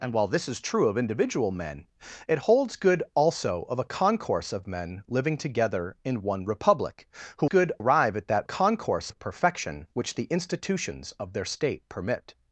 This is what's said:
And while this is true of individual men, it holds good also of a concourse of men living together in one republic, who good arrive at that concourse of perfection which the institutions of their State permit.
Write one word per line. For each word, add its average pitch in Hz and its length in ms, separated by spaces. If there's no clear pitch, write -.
And 123 120
while 107 140
this 123 220
is 120 100
true 202 280
of 104 100
individual 123 540
men, 78 340
it 156 120
holds 247 360
good 180 280
also 120 560
of 123 80
a 131 60
concourse 190 680
of 95 140
men 92 420
living 131 300
together 107 680
in 123 200
one 95 200
republic, 107 640
who - 80
good 180 320
arrive 123 380
at 104 140
that 104 180
concourse 185 680
of - 140
perfection 92 720
which - 220
the 120 100
institutions 175 880
of 95 200
their 98 120
State - 440
permit. - 460